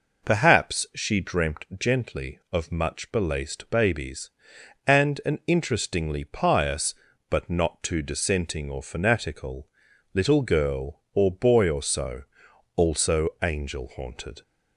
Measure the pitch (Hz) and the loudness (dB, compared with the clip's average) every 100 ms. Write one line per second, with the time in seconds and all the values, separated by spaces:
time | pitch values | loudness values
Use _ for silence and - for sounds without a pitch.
0 | _ _ - 107 156 110 - - - - | _ _ -2 4 6 6 4 -8 -8 -8
1 | - 104 - 87 80 73 - 92 120 127 | -2 0 0 0 0 -2 -12 -4 0 0
2 | 120 71 65 - _ 90 82 82 80 - | -2 -8 -10 -12 _ -4 -2 -2 -2 -4
3 | - 117 87 69 71 - - 113 104 73 | -4 -2 0 -2 -6 -12 -4 2 2 0
4 | 65 67 - _ _ - - _ - 143 | -8 -10 -16 _ _ -20 -20 _ 4 4
5 | 147 139 - 147 - 170 - 117 - 90 | 4 -2 -4 -4 0 0 0 -4 -2 -2
6 | 80 73 71 - 175 123 71 76 - - | -2 -4 -6 -2 2 2 2 -2 -6 -8
7 | _ _ _ 76 - 85 82 _ - 85 | _ _ _ -2 0 0 0 _ -4 -4
8 | 69 69 - 95 85 80 71 69 - 82 | -4 -4 0 0 -2 -6 -6 -8 -8 -2
9 | 101 117 - - 67 65 - _ _ _ | 2 2 -2 -10 -10 -12 -16 _ _ _
10 | _ 95 95 147 123 82 71 67 67 - | _ -2 4 2 4 2 2 -2 -8 -14
11 | _ - 98 90 123 120 92 71 - - | _ 2 2 4 4 6 4 0 -4 -4
12 | 65 64 - _ - _ _ - 85 - | -4 -8 -16 _ -20 _ _ 0 0 2
13 | - 80 80 _ 87 73 71 69 64 - | 0 0 0 _ -4 -4 -6 -10 -12 -12
14 | 64 60 67 - _ _ _ | -12 -12 -16 -16 _ _ _